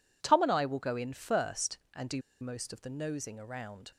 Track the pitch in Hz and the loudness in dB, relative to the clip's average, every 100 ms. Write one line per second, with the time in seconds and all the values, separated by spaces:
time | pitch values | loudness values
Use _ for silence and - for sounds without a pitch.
0 | _ _ - 320 330 165 143 135 131 120 | _ _ 6 8 8 4 2 0 -2 -2
1 | 123 135 - 214 107 - - - _ - | -4 -8 0 2 2 -4 -4 -6 _ -8
2 | 127 135 - _ 127 120 - 113 131 139 | -4 -4 -6 _ -10 -8 -10 -10 -8 -6
3 | 156 147 113 107 107 127 107 101 95 | -4 -4 -6 -10 -10 -8 -8 -12 -16